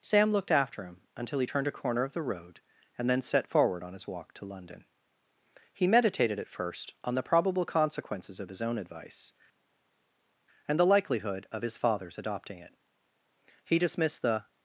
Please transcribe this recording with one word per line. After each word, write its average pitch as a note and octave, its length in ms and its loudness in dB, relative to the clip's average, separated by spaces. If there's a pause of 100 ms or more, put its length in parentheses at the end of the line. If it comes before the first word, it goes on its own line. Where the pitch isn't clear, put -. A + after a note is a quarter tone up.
Sam G#3+ 300 4
looked G3+ 200 0
after C3+ 320 2
him, F2+ 180 -14 (140)
until A#2+ 240 -4
he B2+ 80 2
turned C#3 220 -2
a C#3 60 -2
corner A#2+ 320 0
of C#3+ 80 -6
the E3 100 -4
road; F2+ 380 -6 (360)
and A#2+ 120 0
then B2+ 120 2
set - 280 0
forward G2 340 2
on F2+ 100 -10
his F#2+ 140 -12
walk F2+ 280 -10
to - 100 -12
London. F#2 400 -12 (880)
He F3+ 160 2
meditated E3+ 500 4
at G2 100 -6
first, - 440 -6 (100)
on B2 120 -2
the B2+ 80 0
probable F3+ 420 2
consequences A#2+ 760 -2
of F#2+ 100 -8
his F#2+ 120 -10
own A#2 180 -2
advice, - 540 -12 (1300)
and D#3 140 0
the F3+ 60 8
likelihood G#2+ 680 2
of G#2+ 100 -4
his A2+ 140 -4
father's G2 420 0
adopting G2+ 400 -6
it. E2+ 160 -20 (880)
He E3 140 0
dismissed E3 440 0
the A2 240 0 (180)